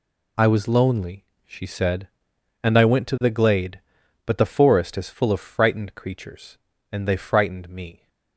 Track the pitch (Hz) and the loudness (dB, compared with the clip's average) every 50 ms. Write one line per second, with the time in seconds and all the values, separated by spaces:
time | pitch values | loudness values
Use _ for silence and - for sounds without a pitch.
0 | _ _ _ _ _ _ _ - 110 110 110 107 95 117 117 120 127 131 123 110 | _ _ _ _ _ _ _ 0 2 2 2 2 0 0 0 2 2 2 0 -2
1 | 92 87 95 101 _ _ _ _ _ _ - - 95 95 - - 95 90 90 92 | -6 -8 -12 -14 _ _ _ _ _ _ -16 -14 -14 -14 -6 -2 -2 -2 -2 -4
2 | 98 _ _ _ _ _ _ _ _ _ _ _ - 113 110 113 117 113 123 135 | -8 _ _ _ _ _ _ _ _ _ _ _ -2 2 4 4 6 6 4 2
3 | 127 - 135 123 123 120 110 113 110 110 104 95 90 92 92 - _ _ _ _ | 0 -4 -4 0 0 -2 2 2 2 2 2 0 -2 -6 -12 -16 _ _ _ _
4 | _ _ _ _ _ - 113 - 113 - - - 143 139 110 92 82 - - 98 | _ _ _ _ _ -6 0 0 0 -2 4 4 4 6 6 4 0 -2 -8 -10
5 | 90 - - - 127 110 101 92 - - _ - 113 113 - 107 104 98 _ - | -10 -10 -6 -4 -2 -2 -2 -4 -4 -10 _ 0 0 0 0 -4 -12 -12 _ -14
6 | - 95 90 - - - - _ - - - _ _ _ _ _ _ _ - 104 | -12 -12 -12 -12 -14 -20 -20 _ -20 -20 -20 _ _ _ _ _ _ _ -10 -6
7 | 101 101 98 92 - - - 107 104 85 92 92 90 87 90 92 90 87 - _ | -2 -2 -4 -4 -4 0 0 0 0 0 -6 -12 -14 -14 -14 -14 -14 -14 -16 _
8 | _ _ _ _ _ _ _ | _ _ _ _ _ _ _